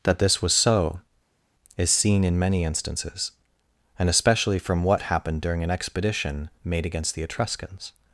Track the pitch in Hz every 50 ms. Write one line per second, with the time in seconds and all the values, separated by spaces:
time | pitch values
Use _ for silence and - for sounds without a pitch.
0 | _ 95 90 - 98 95 - - - 87 - - - 120 113 101 85 78 80 87
1 | _ _ _ _ _ _ _ _ _ _ _ _ _ _ - - 90 - - -
2 | - 107 101 98 95 87 87 90 90 95 98 90 85 80 76 - - - 76 -
3 | - - - - - - _ _ _ _ _ _ _ _ _ _ _ _ _ -
4 | 92 90 87 - - 117 113 - - 107 98 90 - - 92 87 87 92 101 -
5 | - - 87 82 - 80 80 78 78 85 87 85 82 85 90 90 - - _ 87
6 | 92 107 107 - - 73 71 73 73 78 _ _ _ 87 87 85 80 87 82 82
7 | 80 - - 80 78 - - - 117 - - - - - 98 98 - - _ _
8 | _ _